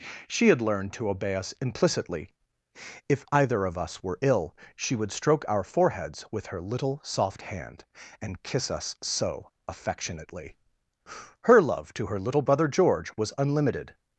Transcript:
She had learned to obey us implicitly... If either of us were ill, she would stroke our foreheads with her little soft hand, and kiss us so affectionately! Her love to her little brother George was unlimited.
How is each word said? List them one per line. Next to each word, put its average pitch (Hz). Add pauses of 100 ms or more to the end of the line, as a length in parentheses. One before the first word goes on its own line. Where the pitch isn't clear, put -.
(260)
She -
had 151
learned 101
to 110
obey 98
us 95
implicitly... 123 (760)
If 139
either 123
of 87
us 82
were 90
ill, 110 (200)
she -
would 107
stroke 151
our 101
foreheads 98
with 107
her 92
little 127
soft -
hand, 67 (380)
and 95
kiss -
us -
so - (160)
affectionately! 87 (880)
Her 233
love 90
to 110
her 101
little 127
brother 139
George 123
was 110
unlimited. 139 (220)